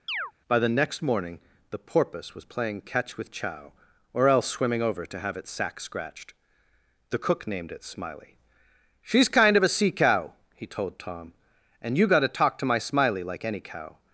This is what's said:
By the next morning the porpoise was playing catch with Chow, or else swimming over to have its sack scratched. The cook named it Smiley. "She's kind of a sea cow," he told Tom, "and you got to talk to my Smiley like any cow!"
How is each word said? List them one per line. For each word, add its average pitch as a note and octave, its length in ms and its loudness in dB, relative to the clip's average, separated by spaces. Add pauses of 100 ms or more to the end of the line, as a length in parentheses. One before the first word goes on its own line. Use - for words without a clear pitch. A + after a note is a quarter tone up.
(460)
By A#2+ 120 2
the A#2 100 2
next C3+ 340 0
morning F#2+ 380 -2 (300)
the - 80 -8
porpoise - 560 -2
was F2 100 -14
playing G#2+ 380 -6
catch - 340 -4
with - 140 -8
Chow, D2 420 -10 (400)
or B2+ 160 4
else C3+ 180 4
swimming A#2+ 360 -2
over F2+ 240 -2
to G2 120 -12
have F#2 180 -6
its - 140 -12
sack - 300 -6
scratched. - 540 -12 (760)
The - 80 -2
cook - 280 0
named F2 260 -6
it D#2 100 -14
Smiley. - 560 -12 (640)
"She's B3 260 4
kind G#3+ 280 6
of G3 60 6
a G3+ 60 4
sea - 220 2
cow," G#2 440 2 (200)
he A2+ 120 -12
told G2 320 -6
Tom, E2+ 360 -12 (460)
"and A#2+ 180 -2
you G#3+ 80 6
got F3 140 4
to C3+ 80 0
talk - 300 0
to C#3 80 -4
my B2 120 2
Smiley A#2 440 0
like F2 220 -8
any G#2+ 160 -4
cow!" D#2 380 -14 (160)